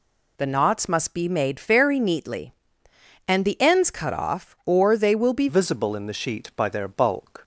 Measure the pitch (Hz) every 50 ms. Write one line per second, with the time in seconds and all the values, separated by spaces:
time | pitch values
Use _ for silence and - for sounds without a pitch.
0 | _ _ _ _ _ _ _ - 139 139 135 139 147 180 220 - - - 170 165
1 | - - _ 170 170 175 180 165 139 135 139 - - - 220 240 277 285 277 269
2 | 240 196 165 147 - 117 117 90 76 123 _ _ _ _ _ _ _ _ _ _
3 | _ - _ _ _ - 190 190 190 202 - _ 254 302 359 370 359 - - -
4 | 160 139 - - - 78 - 185 - _ _ _ _ - 175 185 190 202 226 214
5 | 214 208 214 214 233 247 247 254 277 277 135 190 185 - 156 110 113 104 104 104
6 | 101 104 104 - - 131 113 104 - - _ - 110 101 98 104 98 95 - -
7 | 131 110 92 - _ _ _ - -